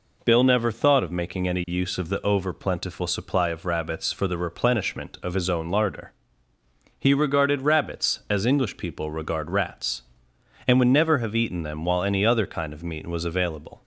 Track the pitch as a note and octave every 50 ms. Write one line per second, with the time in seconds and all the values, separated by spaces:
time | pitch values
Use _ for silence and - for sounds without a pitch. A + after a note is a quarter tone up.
0 | _ _ _ _ _ - A2+ A#2+ B2+ C3 B2+ A#2+ A2+ A#2 G#2 - - C#3+ C#3+ C3
1 | G2 D#2 E2+ F2 F2 E2+ - F#2+ F#2 F2+ F2+ F#2 F2+ - F2 F2+ F2+ - - -
2 | F2 D#2+ G2 - - G2+ G#2 G2 F2+ F#2+ E2+ - - G2 F2+ F2 - F2+ - -
3 | F2+ - - - - - - F#2+ F2 E2+ E2 E2 - F2+ E2+ E2 D#2+ D#2 D#2+ -
4 | - - - - G2+ F2+ F2 E2+ F2 E2 - - - B2 B2 A2 - - - -
5 | D2+ - - - - F#2 F2 F#2+ F2 F#2 F2 E2 E2 E2+ F#2 G#2 G#2+ G2 D2+ -
6 | - - _ _ _ _ _ _ _ _ _ _ _ _ _ _ _ _ _ _
7 | - C3+ C#3 C#3 D3+ C#3 C#3+ C#3+ C#3 C#3 C#3+ C3+ C3 D3 D#3 D#3 A#2+ E2+ - -
8 | - - - - _ _ G#2 G2 G2 A#2+ C#3 C#3+ B2+ - - - - E2+ D#2+ -
9 | D#2 D#2 D#2 D#2+ D#2+ E2 E2+ D#2+ D2+ D#2+ F2+ G2+ F#2 - - _ - - - -
10 | _ _ _ _ _ _ _ _ _ _ _ - - - B2+ B2+ B2+ B2 C3 D3
11 | D#3+ D#3+ D#3 B2+ A#2 G#2+ G#2+ A#2 A#2 - F2+ F2 D#2+ D2+ D2+ D#2 D#2+ F2 F2+ F2+
12 | F#2 G2+ G2+ G2 G2+ A2+ A#2+ A#2 G2 - - F2 D#2+ D2+ D2+ D#2 E2+ E2+ D#2+ D#2
13 | - E2+ E2+ E2+ E2 E2+ E2 F#2 F#2 F2 D#2 D2+ D#2 - - - _